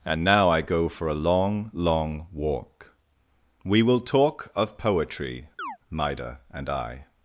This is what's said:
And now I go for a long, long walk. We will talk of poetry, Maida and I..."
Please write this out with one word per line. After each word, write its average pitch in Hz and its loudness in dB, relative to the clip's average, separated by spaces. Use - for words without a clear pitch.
And 80 -2
now 98 6
I 82 4
go 82 0
for - -6
a 76 -2
long, 98 0
long 80 -2
walk. 73 -6
We 107 4
will 123 4
talk - 0
of 107 -2
poetry, 73 -2
Maida 69 -6
and 71 -8
I..." 65 -6